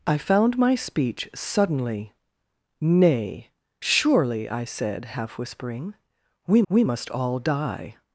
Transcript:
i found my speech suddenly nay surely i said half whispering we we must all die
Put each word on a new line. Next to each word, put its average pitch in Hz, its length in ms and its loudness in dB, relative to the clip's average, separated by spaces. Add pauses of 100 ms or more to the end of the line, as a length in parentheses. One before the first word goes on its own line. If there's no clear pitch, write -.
i 151 100 2
found 214 400 2
my 254 180 4
speech - 580 -4
suddenly 123 800 -2 (680)
nay 156 720 2 (300)
surely 123 680 0
i 117 160 -6
said 107 400 -6
half 113 340 -10
whispering 123 560 -8 (520)
we 220 220 6
we 220 160 4
must 123 280 -2
all 127 280 -2
die 139 580 -4 (180)